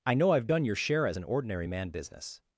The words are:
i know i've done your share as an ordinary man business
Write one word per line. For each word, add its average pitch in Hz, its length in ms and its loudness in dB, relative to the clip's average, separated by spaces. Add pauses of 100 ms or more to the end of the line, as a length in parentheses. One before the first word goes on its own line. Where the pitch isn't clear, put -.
i 123 120 2
know 170 160 6
i've 127 160 4
done 160 200 2
your 104 120 0
share 147 300 0
as 87 120 -2
an 90 80 -6
ordinary 104 440 -2
man 90 240 -4
business - 520 -10 (160)